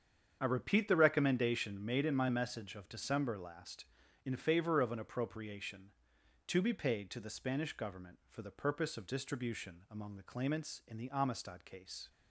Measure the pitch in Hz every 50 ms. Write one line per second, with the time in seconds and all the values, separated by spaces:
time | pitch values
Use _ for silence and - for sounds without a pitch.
0 | _ _ _ _ _ _ _ _ 135 123 123 123 - - - 214 208 - 190 160
1 | 156 131 - 151 143 139 131 113 123 117 120 - - 107 101 98 101 113 123 135
2 | 143 156 143 135 131 127 123 123 123 117 - 117 104 95 - 107 95 _ - 104
3 | - - 143 143 143 127 107 98 90 87 85 87 98 - - - - _ _ _
4 | - _ _ _ _ 131 131 - - 160 160 170 156 170 160 147 127 110 117 113
5 | 107 - - 123 117 - - 110 107 107 101 101 - - 98 95 95 101 _ _
6 | _ _ _ _ _ _ _ _ _ - - 175 185 240 220 - - 139 117 104
7 | 101 92 - 120 101 110 - - - 131 131 143 156 143 - - 117 104 90 92
8 | 90 87 78 _ _ _ - - 98 98 - - - 147 143 - 165 151 - -
9 | 98 - 131 135 - - 147 127 123 120 110 - - 95 85 85 98 _ 110 107
10 | 104 104 101 98 95 - - 123 131 139 151 160 151 - - - _ - 110 110
11 | 120 135 143 139 139 131 113 - - 101 90 85 - - - 92 95 - - -
12 | - - _ _ _ _